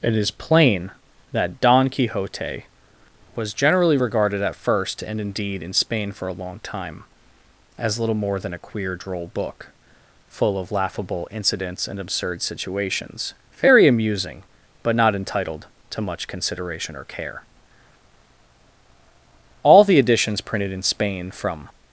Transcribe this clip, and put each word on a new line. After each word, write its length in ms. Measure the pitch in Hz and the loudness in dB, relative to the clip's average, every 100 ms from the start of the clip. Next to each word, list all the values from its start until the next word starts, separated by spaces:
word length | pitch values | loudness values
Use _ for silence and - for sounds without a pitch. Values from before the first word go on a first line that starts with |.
It 120 | 120 | 2
is 160 | 110 104 | 2 0
plain 580 | - - 160 143 95 90 - _ _ _ | -4 2 6 6 4 -4 -14 _ _ _
that 300 | 123 87 - | -2 -2 2
"Don 260 | 120 127 131 | 6 6 4
Quixote" 760 | - 120 104 98 - 78 65 - _ _ _ - _ - | 0 -2 -2 -6 -6 -8 -8 -12 _ _ _ -20 _ -14
was 180 | - 107 | -8 -8
generally 440 | - 143 185 175 | -2 0 2 2
regarded 460 | 143 123 113 104 101 | 2 2 2 0 0
at 140 | 98 | -4
first, 480 | 80 - 104 95 - | -2 0 0 -2 -8
and 160 | - 107 | -6 -6
indeed 420 | 104 101 101 95 | -6 -6 -6 -6
in 120 | 87 | -4
Spain 400 | 92 - 113 101 | -4 -2 -4 -4
for 160 | 95 92 | -6 -8
a 100 | 92 | -6
long 220 | 90 95 | -10 -10
time, 400 | - 101 87 95 - _ _ _ _ _ _ - | -10 -8 -8 -10 -18 _ _ _ _ _ _ -6
as 220 | 113 107 | -4 -2
little 160 | 113 | -2
more 240 | 110 101 98 | -2 -2 -2
than 140 | 92 | -4
a 60 | 87 | -8
queer 360 | - 107 95 | -10 -8 -6
droll 340 | 90 98 90 85 | -6 -8 -8 -6
book, 340 | 101 90 - - _ _ _ _ _ _ | -6 -6 -8 -20 _ _ _ _ _ _
full 260 | - 113 98 | -2 0 0
of 140 | 92 | -4
laughable 560 | 104 95 - 95 92 - | -2 -2 -4 -6 -6 -6
incidents 560 | 107 101 98 92 92 - | -4 -4 -2 -6 -6 -8
and 100 | 101 | -8
absurd 440 | 92 - 92 87 | -6 -4 -4 -4
situations, 920 | - - - 95 98 - - - - - _ - | -6 -6 -6 -4 -2 -4 -8 -10 -10 -12 _ 2
very 280 | - 247 165 | 6 8 8
amusing, 540 | 117 110 101 87 64 - _ _ _ | 6 2 -2 -6 -10 -20 _ _ _
but 100 | 117 | 0
not 220 | 117 113 101 | 4 4 4
entitled 500 | 98 101 90 80 - _ _ | -4 -4 -4 -8 -12 _ _
to 100 | - | -6
much 280 | 101 85 - | -6 -6 -8
consideration 680 | 92 - 90 90 80 - | -6 -6 -6 -6 -6 -8
or 80 | 71 | -12
care. 400 | 65 - 78 - - _ _ _ - _ _ _ _ _ _ _ _ _ _ - _ _ _ _ _ - | -12 -10 -10 -10 -18 _ _ _ -20 _ _ _ _ _ _ _ _ _ _ -20 _ _ _ _ _ 0
All 180 | 143 185 | 8 10
the 160 | 202 165 | 10 6
editions 420 | 120 113 - 104 | 6 2 2 -4
printed 300 | - 107 98 | -4 -4 -2
in 120 | 95 | -2
Spain 480 | - - 104 95 90 | -4 -2 -2 -2 -8
from 400 | - 98 82 69 _ _ | -6 -6 -6 -12 _ _